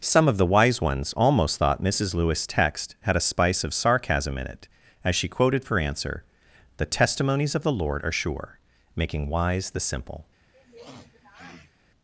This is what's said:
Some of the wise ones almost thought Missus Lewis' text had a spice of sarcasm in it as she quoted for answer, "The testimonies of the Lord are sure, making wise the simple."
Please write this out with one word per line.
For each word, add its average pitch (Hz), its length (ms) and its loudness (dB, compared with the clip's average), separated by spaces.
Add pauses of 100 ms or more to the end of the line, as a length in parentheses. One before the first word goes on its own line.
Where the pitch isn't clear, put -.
Some 160 240 4
of 110 100 4
the 92 100 4
wise 110 340 4
ones 69 320 -2
almost 110 460 2
thought 71 240 2
Missus 95 320 0
Lewis' 82 320 0
text - 560 -2
had 95 140 -2
a 87 40 2
spice - 440 0
of 76 100 -6
sarcasm 76 640 0
in 65 80 -6
it - 220 -14 (360)
as 90 120 0
she - 120 -2
quoted 131 360 2
for 104 160 -2
answer, - 440 -4 (540)
"The - 80 0
testimonies 139 680 0
of 147 80 -2
the 156 80 0
Lord 76 340 -2
are 82 60 -2
sure, - 500 -6 (380)
making 78 320 -2
wise 87 420 0
the - 80 -6
simple." - 460 -8 (1800)